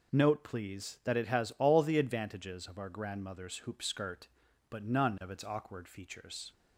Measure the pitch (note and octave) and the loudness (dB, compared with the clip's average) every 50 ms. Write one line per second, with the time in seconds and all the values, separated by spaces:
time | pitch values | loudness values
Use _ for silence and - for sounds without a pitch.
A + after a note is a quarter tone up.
0 | _ _ - C#3 C#3+ D3+ D3+ - _ - - A#2 G#2+ G2 G2 G2 - - - _ | _ _ 4 6 8 8 6 4 _ -8 -6 -6 -6 -6 -8 -8 -10 -12 -14 _
1 | _ B2 A#2+ A#2+ A2+ A2 B2+ B2 A2+ G#2+ - _ C3 C#3+ D#3 D#3+ D3 D#3 D#3+ D3+ | _ 0 0 0 2 2 2 2 2 0 -2 _ 6 8 8 8 6 6 4 2
2 | C#3+ B2 A#2+ A2+ G#2+ G#2 - G2 F#2 F#2+ F2+ F2+ F2 - F2 G#2 G2 F#2+ F2 G#2 | 2 2 0 -2 -4 -4 -8 -10 -10 -10 -10 -10 -10 -12 -10 -10 -10 -10 -6 -6
3 | G#2+ G2+ G2+ G2 G2 F#2+ F#2+ F2 F#2 F2+ - - - B2 A2+ - - - - - | -6 -4 -4 -6 -6 -8 -8 -10 -10 -12 -12 -10 -8 -10 -8 -6 -6 -6 -4 -4
4 | G#2 F#2 F2 - - _ _ _ _ _ _ _ _ _ - G#2+ G2+ G#2+ B2 C3+ | -6 -6 -6 -10 -14 _ _ _ _ _ _ _ _ _ -12 -8 -4 0 2 2
5 | C#3 B2 G2+ F#2+ F#2+ F#2 F#2+ F#2 - G#2 G#2 G#2+ - - G2+ F2+ F2 - - - | 2 2 0 -2 -8 -10 -10 -10 -6 -6 -6 -6 -6 -8 -12 -12 -12 -14 -14 -16
6 | F2+ - - - - - - - - - _ _ _ _ _ | -14 -14 -14 -16 -14 -14 -12 -12 -12 -14 _ _ _ _ _